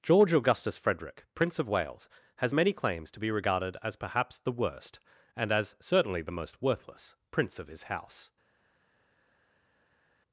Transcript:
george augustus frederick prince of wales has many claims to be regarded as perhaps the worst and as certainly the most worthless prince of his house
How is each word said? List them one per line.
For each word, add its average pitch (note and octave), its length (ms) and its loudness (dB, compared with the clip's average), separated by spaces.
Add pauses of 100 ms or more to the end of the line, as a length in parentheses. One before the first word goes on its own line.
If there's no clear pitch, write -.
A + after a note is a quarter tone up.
george F#3 300 8
augustus A#2+ 440 2
frederick E2+ 480 -2 (100)
prince E3+ 240 0
of C#3 80 -2
wales E2 420 -2 (280)
has B2+ 180 0
many E3+ 200 4
claims E2 380 -4
to - 80 -18
be G#2+ 140 -2
regarded F#2 500 0
as A2 140 -6
perhaps - 420 -4
the B2+ 140 -4
worst G2+ 480 -4 (340)
and A2+ 160 -2
as G#2+ 300 0
certainly G#2 400 2
the D#2+ 100 -8
most E2+ 320 -8
worthless - 540 -4 (160)
prince - 260 -2
of E2 80 -12
his D#2+ 160 -16
house - 480 -10 (2000)